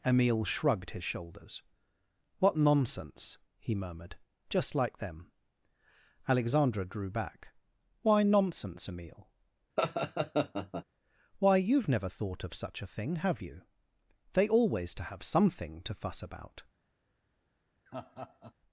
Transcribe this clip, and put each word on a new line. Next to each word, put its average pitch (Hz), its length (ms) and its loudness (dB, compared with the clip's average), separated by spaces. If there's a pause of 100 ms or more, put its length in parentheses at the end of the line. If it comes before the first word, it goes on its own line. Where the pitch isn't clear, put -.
Emil 123 380 4
shrugged 107 480 0
his 98 120 -6
shoulders. - 600 -8 (760)
"What 185 180 4
nonsense!" 143 800 2 (220)
he 113 160 -2
murmured. 90 420 -8 (320)
"Just - 260 0
like 131 240 0
them." 85 340 -10 (960)
Alexandra 123 580 2
drew 98 240 -6
back. 101 420 -8 (500)
"Why 208 200 4
nonsense, 196 680 2
Emil?" 87 420 -12 (2000)
"Why, 196 180 6
you've 208 320 2
never 95 200 0
thought 92 360 -6
of 85 100 -8
such - 280 -8
a 95 40 -8
thing, 131 300 -6
have 160 260 -2
you? 82 240 -14 (680)
They 202 140 4
always 170 460 2
to 92 100 -8
have - 180 -10
something 87 600 0
to - 120 -8
fuss - 280 -6
about." - 400 -14 (2000)